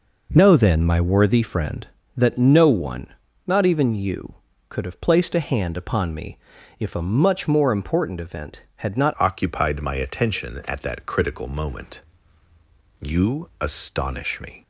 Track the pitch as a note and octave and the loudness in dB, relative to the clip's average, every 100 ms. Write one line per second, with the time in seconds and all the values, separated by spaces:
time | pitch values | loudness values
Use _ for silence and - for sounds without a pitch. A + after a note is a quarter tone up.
0 | _ _ - D3+ G3 D#3 G#2 D#2+ E2 E2+ | _ _ 2 6 8 8 6 4 4 2
1 | F2 G2 G2+ A#2 A2+ - - A#2+ - _ | 4 4 4 4 0 -4 -4 -6 -12 _
2 | _ - A#2+ B2 B2+ D3+ E3 G2+ C#2+ B1 | _ 0 0 4 4 6 6 4 -2 -8
3 | - - _ _ - F#3+ F#3 D#3 B2+ G#2+ | -12 -20 _ _ -2 2 2 2 0 0
4 | G2 - - - _ _ _ - F#2+ - | -4 -4 -8 -18 _ _ _ -8 -8 -6
5 | - E3+ F3+ E3+ - A#2+ F2 E2+ - A2 | 2 2 2 -2 -2 -2 -2 -4 -4 -2
6 | F2 D#2 - - _ - - _ G#2+ F2 | -2 -4 -10 -16 _ -20 -20 _ -6 -4
7 | F2 A2+ F#3+ F#3 - D3+ C#3 G#2 - E3 | -2 2 2 0 0 2 2 0 -2 -4
8 | D3+ F2 E2+ D#2+ D2+ - _ _ G#2+ G#2+ | -4 -8 -10 -10 -12 -16 _ _ -6 0
9 | C#3+ - F#2 - F2 - D2+ C#2+ C#2+ C#2 | -2 2 -2 0 -6 -2 -2 -2 -4 -4
10 | C2 - A#2 - A#1+ B1 - C2+ C2 A#1 | -6 -2 -2 -2 -8 -10 -10 -8 -8 -8
11 | - - C2+ - B1 C#2+ D#2 B1 - - | -6 -2 -2 -4 -8 -6 -6 -8 -14 -18
12 | _ _ _ _ _ _ _ _ _ _ | _ _ _ _ _ _ _ _ _ _
13 | D2 E2 G2+ C#3+ E3+ _ C#2 - - - | -2 2 2 0 -10 _ -4 -2 -2 -4
14 | C2+ C2 - - - - | -6 -6 -8 -8 -12 -18